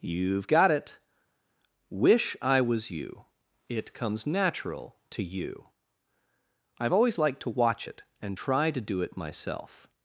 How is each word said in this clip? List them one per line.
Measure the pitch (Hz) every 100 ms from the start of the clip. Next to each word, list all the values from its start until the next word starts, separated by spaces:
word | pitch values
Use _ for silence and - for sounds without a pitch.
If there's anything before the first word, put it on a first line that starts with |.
You've | 87 85 92 98 98
got | 156 185
it! | 147 - - _ _ _ _ _ _ _ _ _
Wish | 98 135 233 - -
I | 127 131
was | 120 113 -
you! | 82 65 - - _ _ _ _
It | 113 -
comes | - 117 110 147
natural | 185 185 - 92 73 60 _ _
to | -
you." | 90 92 73 50 - _ _ _ _ _ _ _ _ _ _ _
"I've | 120
always | 185 240 185
liked | 151 135
to | 127 123
watch | 117 113 -
it | - - _
and | 101
try | 98 - 135 156
to | 143
do | 104 95
it | 90 -
myself. | 78 - - - - - - _